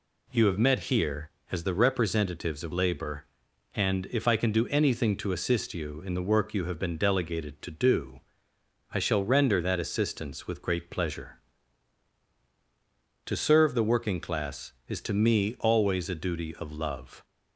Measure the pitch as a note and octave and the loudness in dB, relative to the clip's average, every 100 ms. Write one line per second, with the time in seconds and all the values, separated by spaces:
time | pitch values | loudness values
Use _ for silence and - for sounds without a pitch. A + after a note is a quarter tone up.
0 | _ _ _ A#2+ G#2+ F#2 B2+ A#2+ - B2 | _ _ _ 4 4 4 2 2 0 0
1 | D#2 C#2+ D#2 _ _ F2 F2 F2+ B2+ C3 | 0 -4 -10 _ _ -4 -2 4 2 4
2 | G#2 A2 F#2+ E2+ E2+ D2+ E2 F2 F#2 D#2 | 0 2 0 -2 -4 -4 -4 0 0 -2
3 | D2+ D2 _ _ _ _ _ - G2 F#2+ | -6 -8 _ _ _ _ _ -2 0 -2
4 | F#2 A#2 A#2+ A2+ A2+ G#2+ B2 D3 D3+ A2+ | -2 -2 0 0 2 2 0 2 2 2
5 | A2+ G2 G2+ F2+ - A#2+ - F2 D2+ D2+ | 0 0 -2 -4 0 -2 -2 -8 -6 -8
6 | F#2+ F2+ F2+ G#2+ G2 G2+ F2 E2 F2 E2 | -4 -2 2 2 2 -2 -2 -2 -4 0
7 | G2+ F#2+ E2 E2 D2+ C#2+ - D#2+ B2+ G2+ | 2 2 0 -4 -6 -10 -14 0 2 2
8 | C2 C2 _ _ _ _ _ _ _ G2+ | -2 -16 _ _ _ _ _ _ _ -4
9 | - G#2+ G2 C3+ C#3 F#2+ F2 F2+ E2 - | 0 0 4 4 4 2 2 -2 -2 -2
10 | F#2+ - D2+ C#2+ - E2+ - E2+ - - | -2 -4 -8 -8 -8 -6 -2 -2 -4 -4
11 | E2 D2 - - _ _ _ _ _ _ | -2 -4 -12 -18 _ _ _ _ _ _
12 | _ _ _ _ _ _ _ _ _ _ | _ _ _ _ _ _ _ _ _ _
13 | _ _ - G2+ - D#3 D#3 B2 G#2+ A#2 | _ _ -6 -4 4 6 6 2 2 0
14 | - F2+ - D#2+ D2 - - _ - G#2 | 0 -4 -2 -4 -4 -8 -14 _ -8 -8
15 | - G2+ A2+ A2+ G2+ A#2+ A2 A2+ G2+ F#2 | -2 2 4 4 0 0 2 4 4 0
16 | F2 E2+ F2+ E2 D#2+ - D#2 D2+ D#2 C2+ | -2 -4 -4 -4 -6 -6 -10 -6 -6 -6
17 | C#2 - _ _ _ | -12 -20 _ _ _